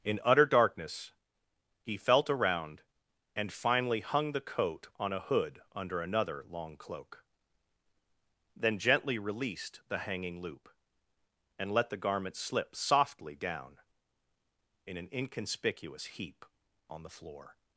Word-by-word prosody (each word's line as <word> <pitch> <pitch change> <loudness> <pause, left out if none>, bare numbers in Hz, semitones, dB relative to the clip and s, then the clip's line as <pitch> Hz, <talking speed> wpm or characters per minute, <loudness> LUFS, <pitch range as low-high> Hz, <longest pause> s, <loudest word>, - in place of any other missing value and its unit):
In 105 0 -1
utter 130 +5 +9
darkness 120 -5 +3 0.7
he 110 - -5
felt 130 +8 +5
around 85 - 0 0.5
and 105 -3 -2
finally 120 0 +2
hung 150 +5 0
the 140 - -1
coat - - -3
on 100 -1 -3
a 95 - -2
hood - - -1
under 90 -2 -4
another 105 +6 -2
long 80 -2 -10
cloak, - - -13 1.3
then 110 -2 +2
gently 130 +4 +4
released 105 +6 -6
the - - -3
hanging 90 -2 -5
loop 90 - -12 0.9
and 95 +1 -4
let 120 +2 +3
the 105 - -6
garment 100 -1 -2
slip - - -3
softly 75 - +2
down 70 0 -7 1.1
in 95 - -10
an 90 +1 -10
inconspicuous 125 -5 -4
heap - - -11 0.4
on 80 0 -13
the 80 - -15
floor. - - -16
100 Hz, 130 wpm, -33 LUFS, 90-125 Hz, 1.3 s, utter